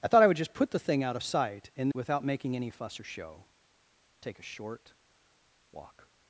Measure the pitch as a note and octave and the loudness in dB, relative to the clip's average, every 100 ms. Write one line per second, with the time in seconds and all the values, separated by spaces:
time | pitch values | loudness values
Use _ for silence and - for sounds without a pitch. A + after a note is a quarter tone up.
0 | G3 A#3 G#3+ D#3+ D#3+ - C4+ - - C#3+ | 8 8 8 6 -2 0 0 0 0 0
1 | C3 B2 - D#3+ A#2+ G2+ - - C3 C3 | 0 -4 -2 0 0 -4 -14 -2 -2 -2
2 | A#2+ C#3+ C3+ C#3 C3+ B2+ A#2+ - A2 - | -2 -2 -2 -4 -4 -4 -6 -8 -12 -12
3 | A2 - D#2+ D#2 - _ _ _ _ _ | -14 -12 -12 -14 -20 _ _ _ _ _
4 | _ _ B2 G2 - - G#2+ A#2 - _ | _ _ -12 -12 -16 -12 -10 -12 -16 _
5 | _ _ _ _ _ _ _ D2+ C#2+ - | _ _ _ _ _ _ _ -20 -20 -20
6 | - _ | -20 _